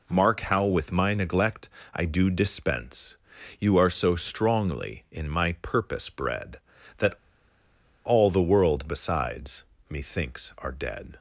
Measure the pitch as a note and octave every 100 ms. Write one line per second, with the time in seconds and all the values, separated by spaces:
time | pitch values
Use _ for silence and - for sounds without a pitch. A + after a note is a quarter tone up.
0 | _ F2+ G2+ A2 - G2 G2+ F2+ - F2+
1 | G2 G#2 F2 F2+ G#2+ - - - - -
2 | E2+ E2 F#2+ F2+ G2+ - - B1+ A1+ -
3 | - - _ - - - G2+ F#2 F2+ -
4 | F#2 E2+ - - A2 A2+ G2 B1 G1+ -
5 | _ D#2+ D#2 D#2+ E2+ E2+ - A#2+ - B1+
6 | - - C2 A1 - - _ _ - -
7 | G2+ - _ _ _ _ _ _ _ _
8 | - A#2+ G#2 F#2 E2+ G2+ F2 C#2+ D#2 -
9 | - D#2+ A#1+ A#1 A#1+ - _ _ _ D2
10 | C#2 - C2+ - - - C2+ C2 B1+ G1+
11 | - -